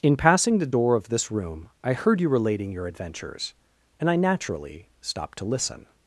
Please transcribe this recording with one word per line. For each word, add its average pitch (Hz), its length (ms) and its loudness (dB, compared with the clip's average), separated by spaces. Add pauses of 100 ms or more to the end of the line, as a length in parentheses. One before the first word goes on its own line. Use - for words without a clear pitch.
In 143 140 6
passing 180 400 4
the 143 160 0
door 120 240 4
of 107 140 -4
this 117 200 -2
room 87 420 -6 (120)
I 127 80 -2
heard 190 300 2
you 165 80 2
relating 107 420 0
your 90 160 -6
adventures, - 680 -10 (440)
and 156 100 0
I 170 60 2
naturally 92 760 -2 (120)
stopped - 360 -8
to 101 60 -8
listen.' - 440 -6 (180)